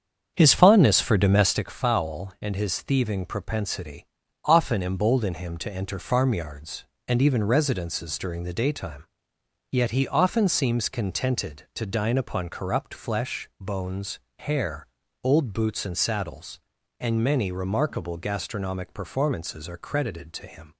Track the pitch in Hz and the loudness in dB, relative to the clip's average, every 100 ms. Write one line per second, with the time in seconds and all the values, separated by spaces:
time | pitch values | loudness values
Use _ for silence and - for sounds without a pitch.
0 | _ _ _ - 156 - 185 220 123 - | _ _ _ 4 4 8 8 10 8 6
1 | - 104 98 101 98 - 95 - 123 110 | 4 4 6 6 4 0 -6 -4 0 0
2 | 80 80 98 - 107 98 104 - - 135 | -2 -6 -8 -8 -6 -4 -4 -6 0 0
3 | 107 98 90 101 - 110 101 - 78 69 | 0 -2 -4 -6 -2 -4 -2 -6 -8 -12
4 | _ _ _ _ - 165 - 110 92 92 | _ _ _ _ 4 4 4 -2 0 0
5 | 107 127 104 87 85 82 - 92 95 92 | 2 2 0 -4 -6 -6 -6 -6 -6 -6
6 | - 123 131 95 78 71 73 - - _ | -2 0 2 0 -4 -10 -12 -14 -16 _
7 | - 120 143 123 104 135 139 95 85 - | -2 2 4 4 2 2 2 -2 -4 -6
8 | 80 - 92 85 87 87 131 147 110 71 | -8 -6 -4 -4 -4 -2 -2 -2 -8 -10
9 | - _ _ _ _ _ _ 123 120 131 | -18 _ _ _ _ _ _ 0 0 0
10 | 135 131 180 233 202 - 127 117 - - | 0 2 2 2 2 2 0 0 -2 -2
11 | 98 - 127 123 87 71 - - 101 110 | -4 -2 -2 -2 -4 -12 -14 -8 -4 0
12 | 107 131 - 98 87 - 92 120 - - | 0 0 0 -4 -4 -6 -2 -2 -4 -12
13 | - 107 127 - - _ 92 98 92 95 | -4 -2 -2 -8 -12 _ -4 -4 -2 -4
14 | 98 - _ _ - 147 90 71 - _ | -6 -10 _ _ -4 -2 -2 -6 -14 _
15 | _ _ 131 151 127 98 110 - 98 87 | _ _ 2 2 2 0 -2 -2 -6 -2
16 | - 107 87 73 - - _ _ _ _ | -2 -2 -4 -8 -16 -20 _ _ _ _
17 | 123 113 123 143 95 92 92 107 151 - | 0 2 2 2 0 -2 0 0 0 -2
18 | 85 85 104 101 - 104 95 95 90 - | -4 -4 -4 -4 -4 -4 -4 -4 -6 -8
19 | 92 131 147 101 - 76 78 85 - 147 | -6 -2 0 -2 -6 -10 -10 -12 -4 -2
20 | 127 82 78 - - - 78 | -2 -6 -12 -14 -14 -16 -18